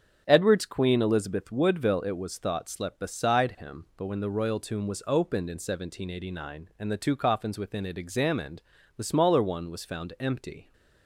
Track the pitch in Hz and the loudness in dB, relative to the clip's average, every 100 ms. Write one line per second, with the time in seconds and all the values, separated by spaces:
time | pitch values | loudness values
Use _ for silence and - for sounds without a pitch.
0 | _ _ - 151 202 214 - - 131 123 | _ _ 6 8 8 6 2 2 4 4
1 | 110 110 101 117 - 117 175 175 120 92 | 4 2 2 -6 -4 2 2 4 2 2
2 | 101 90 92 - 101 85 - - 98 _ | -2 -6 -8 -6 -4 -4 -6 -8 -8 _
3 | 95 - 117 123 127 104 76 71 80 _ | -10 -2 2 4 2 -4 -14 -14 -16 _
4 | 98 101 101 104 110 107 - 107 101 98 | -6 -4 -2 0 0 -2 -4 -4 -2 -4
5 | - 143 175 104 85 85 - 90 90 - | 0 0 2 -2 -4 -6 -6 -6 -6 -8
6 | 92 87 92 87 73 76 85 _ 107 104 | -8 -6 -8 -8 -10 -12 -16 _ -6 -2
7 | - 139 127 110 110 104 98 104 95 90 | 0 2 2 0 -2 -6 -6 -6 -6 -8
8 | 87 107 151 143 73 82 _ _ _ - | -4 0 0 0 -4 -12 _ _ _ -10
9 | 110 147 175 156 101 85 85 85 - 85 | -2 4 6 6 2 -2 -6 -10 -10 -8
10 | 85 82 131 127 - - - _ _ _ | -8 -6 -4 -4 -8 -16 -20 _ _ _